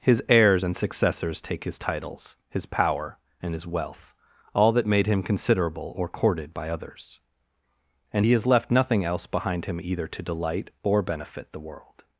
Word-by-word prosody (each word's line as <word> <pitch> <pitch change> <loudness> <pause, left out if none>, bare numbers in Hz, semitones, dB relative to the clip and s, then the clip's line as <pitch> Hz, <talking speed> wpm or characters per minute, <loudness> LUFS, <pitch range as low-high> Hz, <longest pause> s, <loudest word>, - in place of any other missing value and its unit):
His 125 -3 +4
heirs 105 -6 +7
and 90 -1 -2
successors 80 -2 0
take - - -7
his - - -4
titles, - - -6
his - - -5
power, - - -1 0.2
and 85 -2 -4
his 85 +2 -7
wealth 85 0 -7 0.4
all 105 +3 +6
that 120 -1 +2
made 100 -1 +4
him 105 -3 +2
considerable 90 -4 0
or 90 -2 -3
courted 85 -5 -1
by 80 -2 -7
others; 85 -1 -9 0.9
and 105 0 +3
he 115 - +5
has 120 -1 +3
left 120 -2 +4
nothing 120 -6 +3
else 90 +1 -2
behind 90 -2 -3
him 85 -2 -5
either 90 -2 -4
to 90 - -9
delight 85 +2 -4
or 105 +1 +3
benefit 80 -5 -8
the - - -10
world. 80 0 -16
90 Hz, 175 wpm, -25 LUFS, 85-105 Hz, 0.9 s, heirs